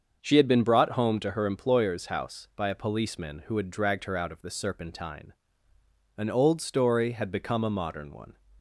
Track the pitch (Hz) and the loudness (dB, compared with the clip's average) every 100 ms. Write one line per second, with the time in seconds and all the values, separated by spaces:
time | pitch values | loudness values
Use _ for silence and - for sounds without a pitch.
0 | _ _ - 147 135 123 113 117 147 127 | _ _ 4 6 6 4 6 6 6 2
1 | 117 110 98 107 104 98 131 127 104 87 | 2 0 -4 -2 -2 -2 2 2 2 -2
2 | - 82 64 - - - 101 95 113 107 | -4 -6 -6 -12 -18 -6 -4 -2 -4 -2
3 | 113 - 78 76 - 110 95 87 101 101 | -4 -6 -10 -10 -6 -4 -4 -2 -2 -2
4 | - 90 85 80 87 - 104 - 85 - | -4 -4 -4 -8 -12 -6 -6 -6 -12 -10
5 | 82 76 - _ _ _ _ _ _ _ | -12 -12 -18 _ _ _ _ _ _ _
6 | _ - 107 110 147 165 - 139 123 117 | _ -8 -2 2 4 2 -2 0 2 2
7 | 117 113 104 95 - 117 110 101 82 78 | 0 -2 -4 -4 -2 -2 0 -2 -4 -8
8 | 73 58 55 - _ - | -14 -16 -18 -20 _ -20